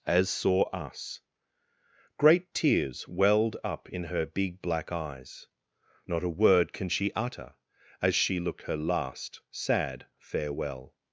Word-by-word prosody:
As 90 +2 +3
saw 95 0 +3
us, - - -8 1.0
great 170 +4 +6
tears 70 - +1
welled 105 +4 +3
up - - -5
in 90 -1 -5
her 80 0 -1
big 95 +1 -3
black 80 -2 -2
eyes; 75 -6 -7 0.6
not 85 0 -2
a 90 - 0
word 90 0 +5
can 95 - -5
she 100 +3 0
utter 120 +3 -5 0.5
as - - +3
she 95 - +3
looked 85 - -4
her - - -3
last 75 -5 -3
sad - - -1
farewell. 70 -3 -5
90 Hz, 135 wpm, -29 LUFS, 80-100 Hz, 1.0 s, great